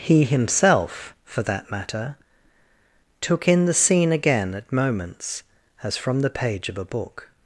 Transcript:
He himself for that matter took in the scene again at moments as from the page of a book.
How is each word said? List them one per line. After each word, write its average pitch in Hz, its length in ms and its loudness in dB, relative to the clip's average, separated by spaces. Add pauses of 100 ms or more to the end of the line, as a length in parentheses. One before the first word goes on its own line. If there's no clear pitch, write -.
He 160 200 6
himself 127 880 2 (100)
for - 200 -6
that 101 260 -6
matter 113 480 -8 (1040)
took 170 260 0
in 175 180 4
the 175 80 2
scene 175 380 4
again 123 440 0
at 101 180 -8
moments 117 680 -4 (400)
as 104 120 -4
from 131 260 -2
the 135 100 0
page 107 380 -4
of 101 100 -10
a 98 40 -8
book. - 480 -10 (140)